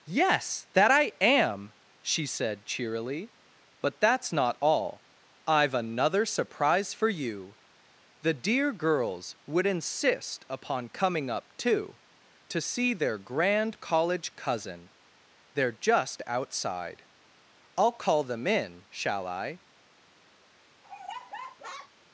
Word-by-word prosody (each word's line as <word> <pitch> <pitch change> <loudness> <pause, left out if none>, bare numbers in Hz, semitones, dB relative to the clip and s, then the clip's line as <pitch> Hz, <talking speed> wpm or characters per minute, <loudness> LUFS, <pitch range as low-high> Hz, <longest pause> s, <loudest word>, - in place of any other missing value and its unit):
'Yes, 300 - +1
that - - +8
I 295 +2 +6
am!' 105 - +4 0.3
she 160 - 0
said 105 -6 -3
cheerily, 125 - -5 0.5
'but - - -2
that's 235 -1 +3
not 125 -6 +1
all. 150 +2 +1 0.4
I've 150 -4 +4
another 125 - +1
surprise 190 -2 +1
for 220 - +2
you 110 - -6 0.6
the 160 +1 +2
dear 255 - +1
girls 155 - -1
would 175 +6 +1
insist 185 -5 0
upon 120 -2 -6
coming 165 -9 -1
up - - -6
too, 405 +11 -1 0.5
to - - -1
see 245 0 +1
their 110 - -1
grand 195 - 0
college 170 +1 0
cousin; 90 -5 -5 0.6
they're - - +1
just - - +1
outside. 90 -1 -4 0.7
I'll 235 - +4
call 150 -9 +1
them 125 -2 -5
in, 90 +2 -1
shall 95 -2 -3
I?' 150 - -6
155 Hz, 110 wpm, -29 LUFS, -, 0.7 s, that